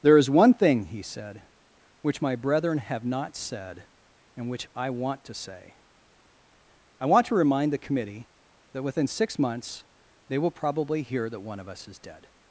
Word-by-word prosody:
There 150 +1 +10
is 140 -2 +6
one 225 - +9
thing," 145 - +4
he 105 0 -11
said," 105 +3 -12 0.6
which 145 0 -2
my 135 -4 0
brethren 150 +5 0
have 115 -2 -7
not 130 +4 -4
said, 95 -7 -9 0.5
and 120 -1 -8
which 125 0 -7
I 125 +1 -4
want 135 +2 -5
to 115 - -14
say. 95 -3 -13 1.2
I 130 - -5
want 235 - +6
to 230 - -1
remind 145 -4 +3
the 140 - -1
committee 115 -5 -5 0.5
that 130 0 -7
within 140 +2 -1
six 220 +10 -2
months 120 -5 -3 0.4
they 135 +1 -2
will 170 +3 +1
probably 155 +1 -3
hear 120 -3 -4
that 115 -4 -11
one 105 -1 -11
of 95 - -15
us 95 - -14
is - - -18
dead." - - -20
130 Hz, 180 wpm, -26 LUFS, 115-150 Hz, 1.2 s, There